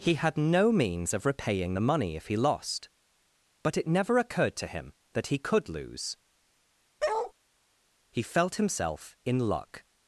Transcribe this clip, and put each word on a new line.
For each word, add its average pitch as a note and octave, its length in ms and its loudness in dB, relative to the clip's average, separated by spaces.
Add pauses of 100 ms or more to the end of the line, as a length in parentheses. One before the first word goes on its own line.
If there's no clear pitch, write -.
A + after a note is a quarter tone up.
He E3+ 140 2
had D#3 200 0
no F3 360 4
means F2+ 420 2
of G#2+ 140 0
repaying F#2 480 0
the G2+ 140 2
money B2 280 0
if - 120 -10
he G#2 100 0
lost, - 520 -2 (760)
but D#3 140 0
it F3 80 -2
never G3 320 2
occurred F3 380 0
to - 120 -6
him C#2+ 260 -10 (180)
that - 160 -2
he C#3+ 100 0
could - 300 0
lose. C2+ 480 -8 (2000)
He A#2+ 120 -2
felt F3 320 0
himself F2 600 -2 (120)
in B2 100 2
luck. G#2+ 460 -2 (240)